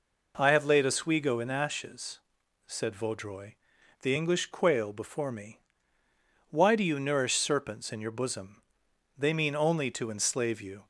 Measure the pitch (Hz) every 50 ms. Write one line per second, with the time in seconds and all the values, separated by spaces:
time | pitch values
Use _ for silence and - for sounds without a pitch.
0 | _ _ _ _ _ _ _ - 139 139 147 151 139 147 147 147 135 135 123 -
1 | - 165 160 156 143 143 120 117 117 127 131 139 147 147 - - - - - -
2 | - - - - _ _ _ _ _ _ _ _ _ - - - - 113 101 98
3 | 113 110 110 107 - 104 98 95 101 107 - _ _ _ _ _ _ _ _ _
4 | - 131 135 147 165 165 175 175 - - - - - 175 147 117 107 104 104 110
5 | 104 - - - 147 135 120 104 101 107 110 _ _ _ _ _ _ _ _ _
6 | _ _ _ _ _ _ _ _ _ _ - 151 175 208 233 220 202 170 151 139
7 | 139 143 147 139 127 113 - - - - 147 139 - - 104 113 113 - 120 107
8 | 107 113 110 117 127 127 - 107 95 98 104 - _ _ _ _ _ _ _ _
9 | _ _ _ 135 139 151 160 160 156 147 143 147 151 160 170 160 143 123 - -
10 | 127 110 107 101 - - - 135 120 117 113 - 104 95 98 104 -